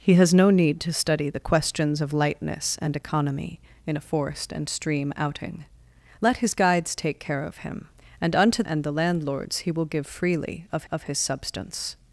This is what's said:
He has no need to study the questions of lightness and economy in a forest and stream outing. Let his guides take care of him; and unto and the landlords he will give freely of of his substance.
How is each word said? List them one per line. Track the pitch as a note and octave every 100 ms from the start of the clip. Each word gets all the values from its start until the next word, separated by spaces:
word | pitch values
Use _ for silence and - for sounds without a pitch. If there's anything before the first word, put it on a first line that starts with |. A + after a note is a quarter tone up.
He | -
has | F3+ F3
no | F#3 G3
need | F#3+ D#3+ -
to | E3+
study | D#3+ - D#3 C#3+
the | -
questions | - D#3+ - - D3+ D3
of | C#3+
lightness | D3 D3 - D#3 D3+ - -
and | D3
economy | D3 - D#3 C#3+ C#3 E3+ E3 - -
in | -
a | D3+
forest | - D#3 C#3+ D3 -
and | D3+ D3
stream | - D#3+ D3 C#3+
outing. | - D3 - - E3 D3 - _ _ _ -
Let | A3 B3+
his | A3+
guides | - F#3 F3 E3 -
take | D#3+ C#3+
care | - C#3+
of | D#3 -
him; | - - - - - -
and | E3+
unto | D#3+ G#3 A#3 G#3+
and | D#3
the | D3
landlords | D3 E3+ F3 C#3+ C#3 - -
he | -
will | D#3+ D#3
give | D#3 C#3+
freely | - F3+ E3+ - - E3
of | D#3+ -
of | E3
his | - C#3+
substance. | - C3+ - - - - - - _